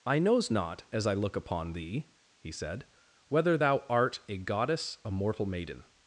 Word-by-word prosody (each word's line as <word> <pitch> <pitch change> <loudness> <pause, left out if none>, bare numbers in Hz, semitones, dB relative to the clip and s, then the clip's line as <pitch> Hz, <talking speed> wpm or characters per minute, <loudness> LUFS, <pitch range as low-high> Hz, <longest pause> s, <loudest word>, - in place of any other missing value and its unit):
'I 135 +4 +4
knows 220 +6 +5
not 90 -6 -1
as 110 -2 -1
I 105 - +3
look 100 0 -1
upon 85 -1 -4
thee,' 85 - -6 0.3
he - - -12
said, - - -7 0.4
'whether 165 +3 +4
thou 140 -3 +4
art 120 +1 +3
a 100 -2 -6
goddess 155 - -1
a 110 - -6
mortal 105 +2 -1
maiden. 90 -4 -6
110 Hz, 180 wpm, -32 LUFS, 95-150 Hz, 0.4 s, knows